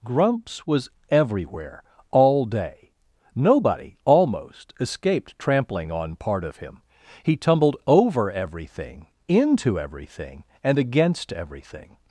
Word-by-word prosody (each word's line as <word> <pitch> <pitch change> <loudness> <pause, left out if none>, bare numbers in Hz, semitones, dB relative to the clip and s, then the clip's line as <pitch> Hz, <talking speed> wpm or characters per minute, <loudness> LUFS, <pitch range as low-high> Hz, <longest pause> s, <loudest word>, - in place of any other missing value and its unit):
Grumps 195 - -1
was 145 -6 -1 0.2
everywhere 110 - -1 0.3
all 135 +1 +5
day. 105 -4 -7 0.4
Nobody, 245 - +2
almost, - - +2
escaped 190 -1 -3
trampling 135 - -2
on 80 0 -6
part - - -4
of - - -10
him. - - -17 0.4
He 160 -1 0
tumbled 155 -4 +3
over 200 - +4
everything, 85 -4 -10 0.2
into 210 - +2
everything, 70 0 -13 0.2
and 135 +1 +2
against 155 +7 0
everything. 70 -5 -14
135 Hz, 110 wpm, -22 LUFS, -, 0.4 s, all